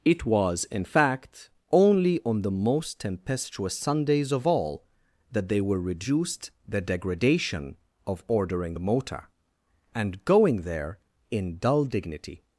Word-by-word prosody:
It 170 0 +3
was 95 -6 +2
in 95 -5 -5
fact 135 - +1 0.2
only 180 -1 +6
on 110 -3 0
the 100 0 -2
most 120 +12 -1
tempestuous 95 -1 -5
Sundays 145 +2 +1
of 135 -3 -1
all 75 - +1 0.5
that 100 -3 -2
they 100 0 +1
were 100 -1 0
reduced 135 - -2 0.2
the 100 -1 -2
degradation 90 - 0 0.3
of 95 -2 -5
ordering 90 -6 -1
the 85 - -8
motor, 115 +9 -3 0.7
and 100 -4 -4
going 180 - +5
there 80 -4 -7 0.3
in 90 -6 -4
dull 140 +9 +3
dignity. 90 - -7
105 Hz, 135 wpm, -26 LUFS, 90-145 Hz, 0.7 s, only